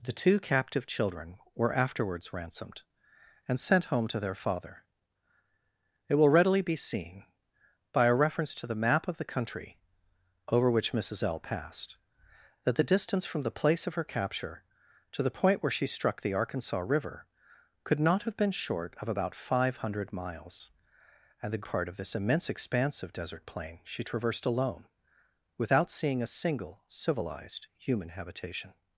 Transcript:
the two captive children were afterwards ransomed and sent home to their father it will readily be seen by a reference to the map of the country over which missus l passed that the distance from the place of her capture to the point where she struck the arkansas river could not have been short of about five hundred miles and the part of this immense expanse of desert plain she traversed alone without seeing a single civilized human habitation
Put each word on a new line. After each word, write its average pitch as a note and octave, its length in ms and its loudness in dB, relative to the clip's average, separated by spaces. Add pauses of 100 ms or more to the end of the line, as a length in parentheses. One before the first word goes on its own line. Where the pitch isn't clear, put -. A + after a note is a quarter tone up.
the C3 100 -6
two G3 260 4
captive C3+ 480 0
children F2+ 500 -2 (160)
were A#2 220 2
afterwards A2+ 580 -2
ransomed - 480 -10 (680)
and B2+ 120 0
sent - 340 4
home A#2 140 2
to A2 120 -4
their G2 140 -2
father F2+ 500 -4 (1300)
it D3 60 4
will D3 200 8
readily F#3+ 280 6
be E3 120 -2
seen F#2 500 -6 (680)
by B2 140 6
a A#2+ 80 6
reference D3+ 400 0
to - 120 -8
the A2 140 -2
map B2 260 4
of E3+ 100 -4
the - 140 -8
country - 480 -4 (680)
over A#2+ 240 6
which A2+ 220 2
missus G#2+ 280 -2
l E2+ 180 0
passed - 580 -6 (680)
that B2 140 2
the D3 120 2
distance F#3+ 380 2
from D3+ 160 -4
the A#2+ 140 -4
place E3 280 4
of E3+ 80 -4
her E3 100 -2
capture F#2+ 600 -4 (480)
to - 100 -4
the C3 160 0
point F#3+ 240 4
where C3+ 100 0
she - 140 0
struck - 380 0
the G2+ 100 0
arkansas A2+ 460 -2
river G2 480 -2 (560)
could - 160 2
not E3+ 240 4
have A3 140 -6
been G3+ 140 2
short F2 500 -4
of G#2+ 80 -4
about G2 260 -2
five B2+ 420 0
hundred G#2 340 -4
miles F2+ 600 -4 (720)
and G#2 100 -2
the G#2 140 -6
part F2+ 280 -2
of F#2+ 100 -10
this - 160 -2
immense A#2 340 2
expanse B2 540 0
of F2 100 -10
desert E2 320 -8
plain E2 400 -10
she - 180 -8
traversed A#2 440 -2
alone A#2+ 400 -2 (720)
without C#3 320 4
seeing C3 320 -2
a - 120 -4
single G#2+ 540 -4
civilized E2 760 -2 (100)
human G2+ 320 -2
habitation F2 640 -8 (240)